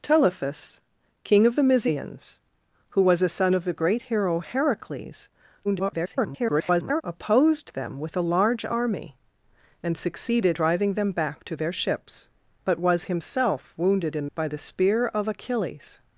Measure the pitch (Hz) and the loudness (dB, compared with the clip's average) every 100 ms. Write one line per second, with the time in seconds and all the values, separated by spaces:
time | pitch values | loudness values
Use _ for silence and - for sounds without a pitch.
0 | - 311 208 185 139 147 - - _ _ | 4 4 4 2 -6 -4 -6 -6 _ _
1 | _ _ - 208 226 247 269 254 165 147 | _ _ 4 6 6 4 4 4 2 -2
2 | 127 - - - _ _ _ _ _ - | -6 -12 -16 -20 _ _ _ _ _ 2
3 | 185 175 175 - 185 185 175 - 165 233 | 4 4 2 2 2 2 0 0 0 0
4 | - 214 190 170 - 262 302 226 - 135 | -2 -2 0 -2 -2 -2 0 -2 -6 -10
5 | 139 - - _ _ _ 202 190 196 165 | -10 -14 -20 _ _ _ -4 0 -2 -2
6 | 175 - 208 135 233 147 - 180 156 311 | -4 -2 -4 -2 0 0 2 0 0 -4
7 | 175 170 - 226 311 302 - - 113 135 | -4 -10 2 4 4 0 -6 -6 -6 -6
8 | 156 185 175 175 214 240 - 233 240 190 | -6 -2 0 2 2 0 -4 -2 -2 -4
9 | - _ _ _ _ _ _ _ 170 165 | -8 _ _ _ _ _ _ _ -6 -2
10 | 165 - - 233 185 170 160 175 202 196 | -4 -4 0 2 2 2 0 2 0 0
11 | 202 185 151 143 - 147 156 185 - 147 | -2 -2 -4 -6 -10 -4 -4 -2 -4 -4
12 | - - - _ _ _ - 165 180 175 | -6 -12 -12 _ _ _ -2 0 2 2
13 | - 175 - 254 240 135 - - 185 196 | 0 -4 -2 0 0 -2 -6 -2 0 2
14 | 165 147 143 - 156 147 - - 185 220 | 0 -4 -6 -4 -4 -6 -10 0 2 2
15 | 240 214 208 208 - 247 165 147 - - | 0 -2 -4 -6 -4 -2 -2 -6 -18 -20
16 | _ | _